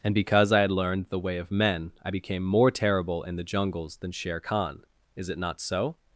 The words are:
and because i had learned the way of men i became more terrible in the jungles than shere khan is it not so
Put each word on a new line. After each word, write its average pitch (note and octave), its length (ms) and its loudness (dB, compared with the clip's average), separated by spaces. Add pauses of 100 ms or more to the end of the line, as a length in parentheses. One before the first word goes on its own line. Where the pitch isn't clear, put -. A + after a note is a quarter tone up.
and G#2 120 0
because G#2 380 4
i G#2 100 6
had G2 100 4
learned F#2 360 0
the F#2+ 120 -4
way F2+ 180 -4
of E2+ 140 -8
men G2 400 0 (120)
i G2 80 -4
became F#2 340 -4
more G#2+ 280 4
terrible F2+ 520 0
in F2+ 120 -8
the F2 80 -6
jungles E2+ 540 -4
than F2+ 140 -8
shere E2+ 300 -6
khan F#2 400 -4 (340)
is F#2 140 -8
it E2 100 -6
not E2+ 200 -4
so A2 380 -4 (180)